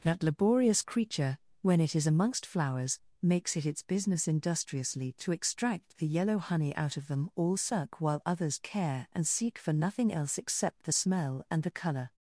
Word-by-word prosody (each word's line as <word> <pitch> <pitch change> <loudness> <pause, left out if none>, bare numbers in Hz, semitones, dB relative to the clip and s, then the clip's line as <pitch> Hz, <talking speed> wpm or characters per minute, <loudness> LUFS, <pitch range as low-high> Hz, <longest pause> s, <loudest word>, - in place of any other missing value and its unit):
That 165 +2 +1
laborious 210 +8 +5
creature, 155 - -1 0.2
when 180 -3 +5
it 160 -1 +2
is 160 0 +3
amongst 190 +11 +3
flowers, 135 -7 -1 0.2
makes 175 0 +2
it 155 -2 -2
its 150 0 -3
business 190 -2 0
industriously 145 -5 -1
to 180 - -2
extract 195 +4 -1
the 160 - 0
yellow 185 +7 +1
honey 160 -5 -1
out 150 -2 -2
of 145 -1 -8
them 145 +3 -2
all; 175 +1 +1
suck 195 - -1
while 150 -2 0
others 170 -5 -1
care 155 -11 -3
and 165 -3 -1
seek 230 +6 +1
for 160 - -2
nothing 200 +8 +1
else 145 -4 -1
except - - -1
the 155 -2 0
smell 155 -7 +2
and 165 -1 0
the 180 - -3
color. 135 -8 -4
165 Hz, 180 wpm, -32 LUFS, 150-190 Hz, 0.2 s, laborious